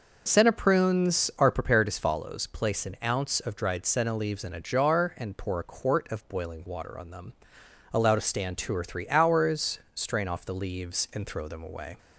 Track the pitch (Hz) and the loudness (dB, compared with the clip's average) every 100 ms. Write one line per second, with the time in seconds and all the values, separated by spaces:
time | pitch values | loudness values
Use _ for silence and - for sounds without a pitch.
0 | _ _ - - 226 226 196 190 185 185 | _ _ 2 6 6 6 4 6 4 4
1 | 180 170 - - 135 - - 113 101 - | 2 2 -2 4 4 4 4 4 4 0
2 | 82 78 87 90 - - 110 98 98 92 | 0 0 -4 -8 -10 -2 -2 -2 -6 -6
3 | 117 127 139 - 123 101 98 90 - 127 | -2 -2 -2 -4 -4 -2 -2 -2 -2 0
4 | 117 110 104 101 90 85 - 127 147 165 | 0 -2 -2 -4 -6 -8 -2 2 4 2
5 | 175 - 113 95 - 90 - - 131 151 | 0 -4 -8 -6 -4 -4 -6 -4 0 0
6 | - 107 _ 95 85 80 87 87 - - | -2 -10 _ -4 -4 -8 -8 -8 -8 -10
7 | 85 90 92 - - - - - - 117 | -12 -14 -14 -18 -20 -20 -20 -20 -2 2
8 | 113 107 - 113 92 92 - 95 85 90 | 4 4 2 -2 -4 -4 -4 -4 -4 -8
9 | 87 147 165 165 160 156 - - _ - | 0 2 4 4 2 0 -4 -6 _ -10
10 | - 110 95 87 - 95 95 92 90 - | -4 -2 -2 -4 -4 -4 -4 -4 -6 -6
11 | - 107 98 85 78 80 92 85 76 87 | -4 -6 -6 -6 -6 -10 -10 -10 -10 -14
12 | _ | _